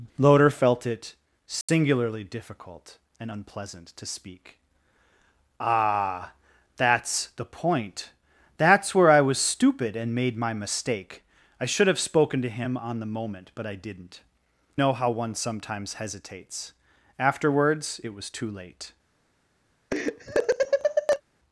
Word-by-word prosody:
Loder 145 +1 +8
felt 125 -4 +2
it 115 -2 -7 0.3
singularly 130 -9 0
difficult 105 +4 -16 0.2
and 115 0 -10
unpleasant 100 -4 -13
to - - -15
speak. 90 -1 -12 1.0
"Ah, 105 -5 0 0.4
that's - - +2
the - - -9
point. 120 - -4 0.5
That's 195 +5 +5
where 175 -4 +8
I 150 -1 +9
was 135 -2 +1
stupid 265 - +2
and 115 0 -5
made 125 -1 -1
my 115 -1 -2
mistake. 105 -2 -5 0.4
I 125 - -3
should 135 +12 +3
have 185 - +3
spoken 150 -4 +2
to 125 - -4
him 125 +3 -5
on 115 -1 -7
the 110 - -8
moment, 110 -4 -9
but 115 -1 -9
I 105 -2 -8
didn't. 95 -3 -15 0.6
Know 135 -1 +3
how 120 -1 -1
one 115 -2 -5
sometimes 105 -2 -6
hesitates. 100 -3 -11 0.5
Afterwards 150 +3 +1
it 115 -2 -9
was 100 -1 -11
too 115 -4 -7
late." 90 -4 -15
115 Hz, 125 wpm, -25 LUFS, 105-140 Hz, 1.0 s, I